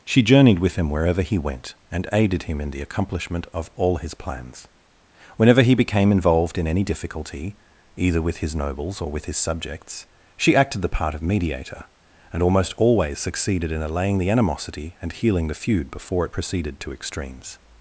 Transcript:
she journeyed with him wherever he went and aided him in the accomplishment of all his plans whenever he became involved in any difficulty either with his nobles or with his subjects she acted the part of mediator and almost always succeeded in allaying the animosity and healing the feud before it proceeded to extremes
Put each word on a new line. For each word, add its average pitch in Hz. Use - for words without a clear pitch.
she -
journeyed 120
with 90
him 80
wherever 82
he 95
went 71
and 87
aided 101
him 76
in 73
the 69
accomplishment 87
of 85
all 90
his -
plans 64
whenever 117
he 127
became 104
involved 85
in 85
any 87
difficulty 80
either 87
with 82
his 78
nobles 73
or 78
with 76
his 80
subjects -
she -
acted 135
the 85
part 78
of 78
mediator 82
and 85
almost 92
always 98
succeeded 85
in 78
allaying 87
the 92
animosity 85
and 85
healing 90
the 76
feud 80
before -
it 80
proceeded 80
to -
extremes 65